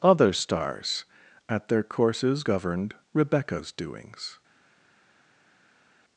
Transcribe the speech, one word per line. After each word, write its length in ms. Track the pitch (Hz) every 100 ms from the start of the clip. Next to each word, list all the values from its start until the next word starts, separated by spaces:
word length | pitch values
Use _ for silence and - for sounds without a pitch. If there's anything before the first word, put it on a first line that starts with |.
Other 320 | 180 170 113
stars 720 | 90 - 85 71 55 - - - _ - - -
at 200 | 107 -
their 160 | 113
courses 600 | 104 - 113 113 127 143
governed 540 | 143 95 90 87 104 - _
Rebecca's 580 | 156 143 147 - 82 73
doings. 640 | - 80 55 - - - - _ _ _ _ _ _ _ _ _ _ _ _ _ _ _ _ _